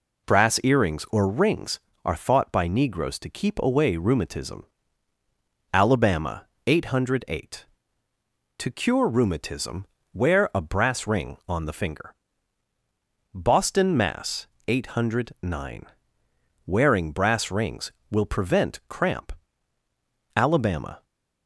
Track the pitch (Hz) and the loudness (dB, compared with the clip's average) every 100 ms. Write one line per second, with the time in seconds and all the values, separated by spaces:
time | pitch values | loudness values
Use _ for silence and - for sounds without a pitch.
0 | _ _ - 98 110 - 131 139 92 78 | _ _ 2 4 6 2 2 2 2 -2
1 | - 110 95 117 208 - - - _ _ | -2 0 2 2 0 0 -6 -12 _ _
2 | - 85 - 131 - 101 87 104 139 90 | -6 -4 2 2 2 -2 0 0 0 -2
3 | 69 - - - 202 - 131 127 151 85 | -6 -6 -14 -4 -4 0 0 2 0 0
4 | 92 135 82 - 65 50 - _ _ _ | 0 0 0 -6 -10 -14 -18 _ _ _
5 | _ _ _ _ _ _ _ 92 107 127 | _ _ _ _ _ _ _ 4 6 6
6 | 113 82 76 53 - _ - 165 - 131 | 4 2 -2 -8 -16 _ 2 2 2 -2
7 | 127 131 - 80 - - _ _ _ _ | 0 -2 -4 -8 -8 -20 _ _ _ _
8 | _ _ _ _ _ - 131 - - 262 | _ _ _ _ _ -10 -10 -2 0 2
9 | 233 120 110 78 - 71 - 80 - _ | 2 4 2 0 -6 -8 -8 -8 -12 _
10 | _ 90 131 185 202 98 80 92 123 123 | _ -2 2 2 2 -2 -2 0 2 0
11 | - 107 64 67 - 85 78 - 90 76 | -2 -2 -2 -12 -6 -4 -4 -4 -6 -6
12 | - _ _ _ _ _ _ _ _ _ | -16 _ _ _ _ _ _ _ _ _
13 | _ _ _ 95 87 151 196 202 190 147 | _ _ _ -4 2 2 2 0 2 2
14 | 92 - - - - _ - 127 - - | 0 -2 -10 -10 -12 _ -4 -4 -2 -2
15 | 117 117 113 - 92 78 67 55 - _ | -2 -2 -6 -8 -6 -6 -8 -14 -18 _
16 | _ _ _ _ _ _ - 98 143 104 | _ _ _ _ _ _ -2 2 4 2
17 | 80 76 101 113 - 95 104 60 - _ | 0 0 0 0 -2 -2 -4 -6 -14 _
18 | _ 107 104 - 92 180 113 - _ - | _ -2 -2 -4 0 0 0 -6 _ -4
19 | 185 - - - _ _ _ _ _ _ | -4 -4 -10 -18 _ _ _ _ _ _
20 | _ _ _ - 131 165 110 80 50 - | _ _ _ 0 2 2 2 -2 -6 -14
21 | _ _ _ _ | _ _ _ _